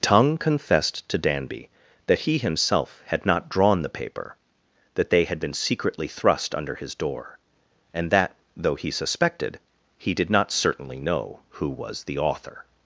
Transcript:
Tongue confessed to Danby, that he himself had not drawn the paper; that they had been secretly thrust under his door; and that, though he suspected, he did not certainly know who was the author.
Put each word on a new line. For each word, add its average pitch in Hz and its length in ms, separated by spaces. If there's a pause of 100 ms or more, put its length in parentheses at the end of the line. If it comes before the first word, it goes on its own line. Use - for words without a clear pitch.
Tongue 127 380
confessed - 680
to - 100
Danby, 69 500 (380)
that 90 140
he 156 180
himself 82 640
had - 180
not 87 260
drawn 95 340
the 67 60
paper; - 460 (600)
that 87 160
they 87 140
had 82 140
been 78 140
secretly - 540
thrust - 480
under 71 180
his - 220
door; 69 440 (540)
and 85 160
that, 95 260 (220)
though 80 180
he 78 140
suspected, - 680 (380)
he 92 180
did 90 160
not 101 200
certainly 67 480
know 69 500
who 78 200
was 62 340
the 69 140
author. - 480 (200)